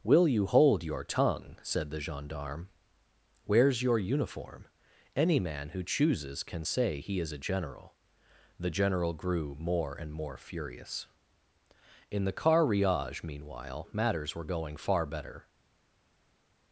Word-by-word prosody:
"Will 175 +1 +8
you 110 -8 +3
hold 110 - +7
your 80 -2 -4
tongue?" - - 0
said 75 - -1
the 80 +1 -5
gendarme." 75 +2 -7 0.8
Where's 120 +3 +5
your 120 -2 +3
uniform? 130 +9 -3 0.5
Any 155 +2 +4
man 75 -5 -4
who 90 +2 -5
chooses 85 - +1
can 80 -2 -7
say 100 - +1
he 95 +4 -3
is 80 -2 -3
a 75 - -7
general." 75 -1 -5 0.6
The 90 0 -2
general 90 -2 +1
grew 80 -4 -3
more 80 -3 -1
and 75 0 -9
more 75 -3 -6
furious. 75 -3 -7 1.0
In 100 -1 -1
the 95 - 0
car 160 - +5
riage, 95 - +1
meanwhile, 75 -1 -9
matters 105 -9 0
were 85 - -7
going 80 -2 -4
far 85 0 +1
better. 75 -1 -9
85 Hz, 135 wpm, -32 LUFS, 75-100 Hz, 1.0 s, Will